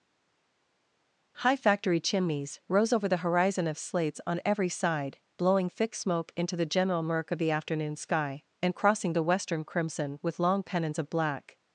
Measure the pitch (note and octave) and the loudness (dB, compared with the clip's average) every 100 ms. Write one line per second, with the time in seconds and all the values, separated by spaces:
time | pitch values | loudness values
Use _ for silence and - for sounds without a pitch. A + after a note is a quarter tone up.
0 | _ _ _ _ _ _ _ _ _ _ | _ _ _ _ _ _ _ _ _ _
1 | _ _ _ - B3 C4+ G#3+ G3+ F#3+ E3+ | _ _ _ 0 2 4 2 2 2 0
2 | - G3 F3+ D3 C#3+ - - F#3+ A3 A3+ | 2 0 0 0 -6 -12 0 2 4 2
3 | F#3+ F3+ F3 F3 F#3+ F#3+ E3 D3+ - F3+ | 2 0 2 2 2 2 -2 -4 -4 -2
4 | D#3 - - E3+ - G#3 F3+ - F3 D#3 | -2 -4 -4 -2 0 0 -2 0 -2 0
5 | C#3 - _ - F3+ G3 F3+ - A3+ - | -4 -8 _ -2 2 2 0 -2 -4 -2
6 | G3 E3+ E3 - E3+ E3+ D#3+ F#3 F#3+ E3+ | -2 -2 -2 -4 -4 -2 0 2 2 0
7 | D#3+ E3 D#3 E3 D#3+ D#3 - D#3 D3+ D3+ | 0 -2 -2 -2 0 0 -2 -4 -2 -6
8 | - E3 D3 C#3 _ _ F3+ - G3+ G#3+ | -2 -2 -2 -8 _ _ -2 2 2 2
9 | F3 E3 D#3+ F#3+ - D#3+ D#3 F3 E3 - | 0 0 2 0 0 -4 -2 -2 -2 -4
10 | C#3+ C#3+ F3 - F3 G3 - F3+ D#3+ D3+ | -6 -4 -6 0 2 2 0 -2 -2 -2
11 | D3 E3 D#3 C3+ - _ _ | -2 0 0 -2 -10 _ _